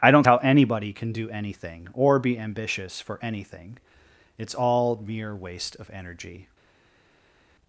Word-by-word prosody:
I - - +11
don't 145 -1 +8
how 125 -2 +8
anybody 125 -6 +3
can 115 +4 -7
do 115 0 -7
anything 90 -5 -11
or 140 +2 +4
be 125 -2 -1
ambitious 110 -3 -6
for 105 - -11
anything 110 -1 -10 0.6
it's 110 - -9
all 120 -2 +1
mere 110 -1 -8
waste 90 -2 -9
of - - -19
energy. 90 -1 -15
110 Hz, 140 wpm, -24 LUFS, 95-120 Hz, 0.6 s, I